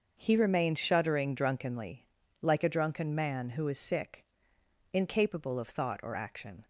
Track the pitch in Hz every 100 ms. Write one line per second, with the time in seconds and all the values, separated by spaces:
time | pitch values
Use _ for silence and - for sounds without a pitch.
0 | _ _ - 220 214 185 170 156 - 170
1 | 160 151 139 131 135 131 131 120 101 -
2 | _ _ _ _ 160 151 170 165 156 151
3 | 156 151 151 131 123 123 151 139 - 165
4 | - - _ _ _ _ _ _ _ 185
5 | 185 220 214 165 135 127 113 - 127 101
6 | 113 104 107 - 113 90